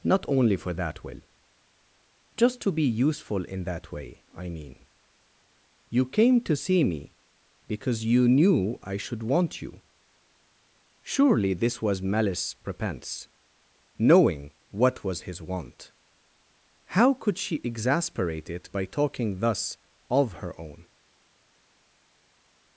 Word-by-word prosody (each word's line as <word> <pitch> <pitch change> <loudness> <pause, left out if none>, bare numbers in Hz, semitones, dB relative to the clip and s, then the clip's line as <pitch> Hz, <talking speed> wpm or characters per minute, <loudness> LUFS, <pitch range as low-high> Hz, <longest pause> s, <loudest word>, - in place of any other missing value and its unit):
"Not 190 0 +2
only 125 -7 +4
for 90 0 -5
that, 85 -3 -6
Will?" - - -12 1.1
"Just 245 +1 +3
to 200 - +1
be 145 -9 0
useful 130 - -1
in 95 -1 -7
that 90 0 -7
way, 70 -5 -12
I 90 0 -9
mean." 75 -6 -13 1.0
"You 125 +2 +1
came 235 - +5
to 160 -10 0
see 180 +3 +2
me, 80 - -3 0.5
because 110 +1 -3
you 120 +2 +4
knew 130 - +4
I 100 0 -6
should 115 +2 -7
want 160 +10 0
you." - - -12 1.2
Surely 230 - +3
this 120 +7 -1
was 100 -4 0
malice 100 -1 -1
prepense! - - -7 0.7
Knowing 70 0 +5 0.2
what 125 +5 +1
was 95 -3 -4
his 90 -1 -10
want, 90 0 -9 1.1
how 250 +6 +7
could 210 -7 -2
she 165 -6 -3
exasperate 115 - -2
it 85 +1 -9
by 95 -1 -3
talking 115 -4 -2
thus 115 -1 -1 0.3
of 130 -4 +2
her - - -10
own? 80 -3 -15
110 Hz, 125 wpm, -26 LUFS, 90-145 Hz, 1.2 s, how